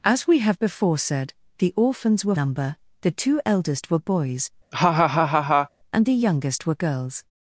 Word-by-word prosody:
As 245 +5 +3
we 340 -2 +5
have 215 -2 +1
before 200 -6 0
said, 135 -1 -3 0.3
the 180 -1 +1
orphans 225 -3 +2
were 205 -1 +1
number; 140 -2 -2 0.3
the 180 - +2
two 280 - 0
eldest 170 -10 -1
were 170 +1 0
boys, 130 0 -4 1.4
and 225 +1 +4
the 250 -1 +2
youngest 140 - -1
were 160 - +1
girls. 135 -5 -4
175 Hz, 155 wpm, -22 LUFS, 140-220 Hz, 1.4 s, we